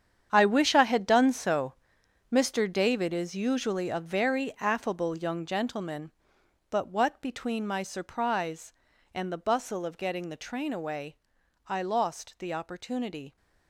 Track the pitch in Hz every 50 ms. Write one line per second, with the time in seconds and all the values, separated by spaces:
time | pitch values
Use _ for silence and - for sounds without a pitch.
0 | _ _ _ _ _ _ - 208 208 208 220 277 302 - - 294 262 - 247 226
1 | 190 - 220 240 262 269 247 - - 196 160 147 131 131 - _ _ _ _ _
2 | _ _ _ _ _ _ 233 254 262 - - 240 214 196 175 196 190 233 254 214
3 | 180 170 170 175 175 170 180 190 208 247 269 254 - 226 196 185 180 170 123 170
4 | 165 165 185 190 226 262 262 269 269 262 - - 214 208 220 226 - 226 190 175
5 | 175 165 165 165 170 165 165 170 165 160 185 196 226 240 - 226 185 170 151 147
6 | 156 160 _ _ _ _ _ _ _ _ _ _ _ _ - 208 - - 180 202
7 | 240 294 - _ - 262 240 - - 240 226 220 214 208 196 190 196 - - 190
8 | 180 - - 240 233 240 226 196 175 165 160 165 - - _ _ _ _ _ _
9 | _ _ - 185 185 185 175 170 - 214 226 254 - - 214 185 175 165 170 -
10 | 185 185 175 180 175 165 156 - - - 247 254 294 302 247 180 156 151 151 147
11 | 143 151 - _ _ _ _ _ _ _ _ _ _ - 196 190 185 185 214 240
12 | 214 170 156 - - - - _ 185 175 165 160 165 - 175 180 - - 254 254
13 | 247 214 165 151 135 143 _ _ _ _ _ _ _